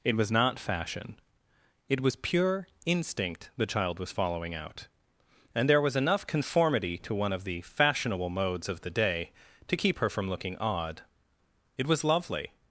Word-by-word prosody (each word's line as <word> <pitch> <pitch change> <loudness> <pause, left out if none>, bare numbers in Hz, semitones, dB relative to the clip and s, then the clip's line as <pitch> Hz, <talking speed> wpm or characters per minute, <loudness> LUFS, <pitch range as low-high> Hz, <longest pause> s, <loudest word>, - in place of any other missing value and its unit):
It 120 - +3
was 110 -1 +1
not 125 +3 +4
fashion, 90 -6 -5 0.7
it 135 - +3
was 130 -1 +2
pure 180 +7 +1 0.2
instinct 160 - -1
the - - +2
child 90 -1 -1
was 90 - -6
following 85 -1 -2
out, 80 0 -10 0.7
and 120 +4 +2
there 145 0 +8
was 145 -2 +1
enough 180 +10 +3
conformity 145 - +2
to 110 - -6
one 100 -1 0
of 95 0 -4
the 90 -3 -4
fashionable 95 - +2
modes 90 -1 -2
of 90 -4 -4
the 90 - -7
day 85 -3 +1 0.4
to - - +2
keep - - +2
her - - +2
from 95 -2 -3
looking 95 0 -5
odd. 85 -8 -3 0.8
It 130 - -1
was 160 -2 +3
lovely. 170 +3 0
105 Hz, 170 wpm, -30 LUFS, 90-145 Hz, 0.8 s, there